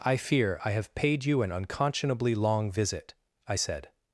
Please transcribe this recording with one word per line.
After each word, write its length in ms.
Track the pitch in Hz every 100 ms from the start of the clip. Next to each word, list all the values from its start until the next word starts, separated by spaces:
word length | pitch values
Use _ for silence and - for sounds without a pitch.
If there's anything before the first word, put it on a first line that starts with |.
"I 140 | 131 131
fear 440 | - 143 104 87
I 80 | 107
have 240 | 104 104
paid 300 | - 147 147
you 160 | 135 143
an 100 | 98
unconscionably 840 | 90 95 - 143 - 143 120 123
long 360 | 113 107 110 107
visit," 420 | 101 104 85 - _ _ _ -
I 100 |
said. 340 | 101 - 76 - _ _